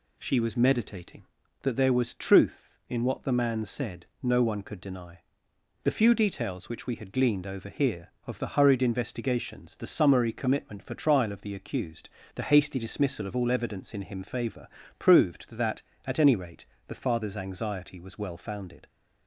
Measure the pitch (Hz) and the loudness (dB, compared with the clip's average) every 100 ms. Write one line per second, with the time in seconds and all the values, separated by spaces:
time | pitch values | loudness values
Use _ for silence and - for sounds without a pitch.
0 | _ _ - 127 113 117 127 123 - 95 | _ _ -2 0 0 2 4 2 -2 -10
1 | 87 104 - _ _ _ 135 120 131 123 | -12 -20 -20 _ _ _ -2 2 2 2
2 | 120 - - 196 107 - _ _ _ 123 | 0 -4 6 6 6 -2 _ _ _ -2
3 | 123 131 - 123 120 113 107 - 110 87 | -2 -2 -2 -2 -2 -4 -6 -6 -6 -8
4 | - _ 123 123 117 104 98 98 101 92 | -16 _ 0 2 2 -2 -6 -10 -8 -8
5 | 87 85 _ _ _ _ _ _ 143 - | -10 -18 _ _ _ _ _ _ -4 2
6 | 226 233 208 - 110 92 - 117 - 113 | 4 4 0 0 -4 -4 -8 -8 -6 -6
7 | 98 131 131 98 95 95 104 - 135 85 | -4 0 2 0 -4 -8 -10 -2 0 -2
8 | 85 _ - 110 117 - 143 127 123 117 | -12 _ -12 -8 -4 4 4 6 2 0
9 | 117 - 120 123 - 80 - - 120 - | -4 -4 -2 -4 -4 -12 -16 -12 -8 2
10 | 147 135 117 - 127 139 - 101 - 113 | 4 4 2 -2 0 0 -2 -14 -10 -4
11 | - 143 110 101 104 98 - 139 85 80 | 2 2 2 -4 -8 -8 -4 -4 -4 -10
12 | - _ - - - 147 - 127 113 - | -20 _ -14 -10 4 4 4 -4 -6 0
13 | 139 - 98 123 120 123 120 95 - 104 | -2 0 -4 -2 0 0 -2 -6 -8 -10
14 | 92 98 95 123 117 76 - - - _ | -8 -8 -6 -4 -4 -6 -20 -20 -20 _
15 | - 175 95 - - 110 113 - _ _ | 6 8 6 -2 -14 -4 -4 -4 _ _
16 | - 135 147 104 85 85 - _ - 113 | -6 4 4 4 -2 -14 -20 _ -14 -6
17 | - 117 104 101 95 92 110 98 85 87 | -2 -2 -2 -6 -8 -6 -4 -6 -8 -12
18 | 92 - 98 87 - 104 92 76 - _ | -14 -8 -8 -6 -8 -8 -8 -12 -20 _
19 | _ _ | _ _